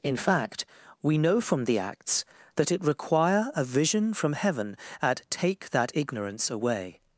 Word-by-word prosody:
In 140 -3 0
fact, - - 0 0.4
we 150 +2 +3
know 170 +9 +4
from 180 - 0
the 115 -2 +2
Acts, 100 0 -1 0.3
that 155 +2 +3
it 180 +2 0
require 165 - +2
a - - 0
vision 155 - +2
from 160 -8 0
heaven 145 - -2 0.2
at - - +1
take 185 +2 -1
that 120 +1 +1
ignorance 110 -8 -2
away. 110 -7 -3
150 Hz, 160 wpm, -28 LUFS, 115-175 Hz, 0.4 s, know